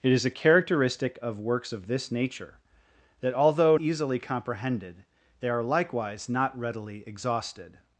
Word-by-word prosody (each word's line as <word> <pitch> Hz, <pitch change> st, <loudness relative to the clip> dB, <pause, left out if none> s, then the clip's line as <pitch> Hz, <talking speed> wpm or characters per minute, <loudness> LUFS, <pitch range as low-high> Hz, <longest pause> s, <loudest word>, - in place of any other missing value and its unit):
It 130 Hz, -, +5 dB
is 130 Hz, 0 st, +4 dB
a 130 Hz, -, +1 dB
characteristic 135 Hz, -4 st, +3 dB
of 115 Hz, -3 st, -6 dB
works 120 Hz, +3 st, -2 dB
of 100 Hz, -5 st, -10 dB
this 130 Hz, +2 st, -3 dB
nature, 130 Hz, +2 st, -4 dB, 0.7 s
that 125 Hz, 0 st, -1 dB
although 155 Hz, +4 st, +6 dB
easily 155 Hz, -5 st, -1 dB
comprehended, 120 Hz, -7 st, -5 dB, 0.4 s
they 125 Hz, -, -3 dB
are 120 Hz, -1 st, 0 dB
likewise 120 Hz, -, -2 dB
not 130 Hz, +1 st, 0 dB
readily 110 Hz, -3 st, -8 dB
exhausted. 115 Hz, +2 st, -6 dB
125 Hz, 145 wpm, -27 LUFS, 115-135 Hz, 0.7 s, although